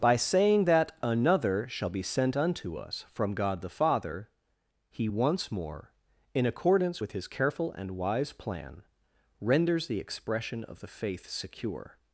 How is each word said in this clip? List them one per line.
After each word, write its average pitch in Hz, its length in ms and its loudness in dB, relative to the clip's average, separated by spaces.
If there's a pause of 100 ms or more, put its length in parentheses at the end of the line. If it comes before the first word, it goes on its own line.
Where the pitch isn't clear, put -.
By 123 140 6
saying 202 500 4
that 165 280 4 (100)
"Another" 117 640 2
shall 90 240 -4
be 95 100 -2
sent 131 340 0
unto 143 400 -2
us - 320 -10
from 101 280 -2
God 98 260 0
the 90 80 -8
Father, 107 600 -2 (580)
He 113 180 -2
once 117 460 0
more, 80 400 -8 (420)
in 123 120 2
accordance 175 580 2
with 107 140 -6
His 92 160 -6
careful 147 420 -2
and 95 220 -8
wise 101 400 -2
plan, 78 500 -8 (580)
renders 160 460 2
the 104 140 -2
expression - 640 -6
of - 160 -14
the 101 80 -12
faith - 400 -6
secure. - 680 -8 (160)